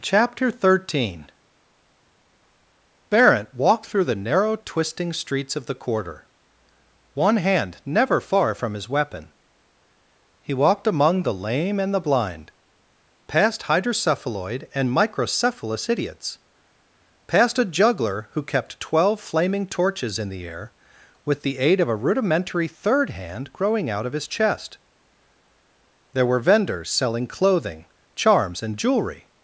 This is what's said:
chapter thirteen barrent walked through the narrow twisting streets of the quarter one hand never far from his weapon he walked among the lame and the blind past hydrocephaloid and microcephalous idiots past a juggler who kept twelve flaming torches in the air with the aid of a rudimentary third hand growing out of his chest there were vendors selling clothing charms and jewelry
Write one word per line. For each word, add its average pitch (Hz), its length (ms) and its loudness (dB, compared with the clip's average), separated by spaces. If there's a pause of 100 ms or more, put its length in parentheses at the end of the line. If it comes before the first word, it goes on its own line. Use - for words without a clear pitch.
chapter 233 460 2
thirteen 147 800 0 (1800)
barrent 202 420 6
walked 175 320 2
through 190 200 0
the 127 100 0
narrow 160 400 0
twisting 170 580 -4
streets 139 420 -6
of 135 120 -8
the 131 80 -4
quarter 104 520 -6 (880)
one 180 240 2
hand 156 480 0
never 185 340 2
far 139 360 2
from 110 180 -4
his 104 160 -8
weapon 123 420 -4 (1080)
he 143 140 -6
walked 160 320 2
among 180 340 4
the 117 140 0
lame 139 440 -2
and 196 140 -2
the 196 60 0
blind 107 520 -2 (760)
past 202 380 0
hydrocephaloid 135 1080 -2
and 131 160 0
microcephalous 131 960 -2
idiots 147 520 -6 (880)
past 220 320 4
a 240 60 2
juggler 151 680 0
who 151 100 -2
kept - 380 -4
twelve 196 420 2
flaming 185 460 -2
torches 180 500 -2
in 104 120 -4
the 92 180 -8
air 85 260 -12 (520)
with 143 180 -2
the 131 160 -4
aid 165 200 4
of 156 100 2
a 113 60 2
rudimentary 175 720 0
third 233 440 0
hand 95 420 -10
growing 202 340 -2
out 107 200 -2
of 127 60 -6
his 147 140 -6
chest - 520 -2 (1300)
there 127 120 4
were 123 140 2
vendors 120 500 2
selling 120 380 -2
clothing 123 580 0 (300)
charms 120 480 2
and 107 140 -6
jewelry 185 480 -2 (180)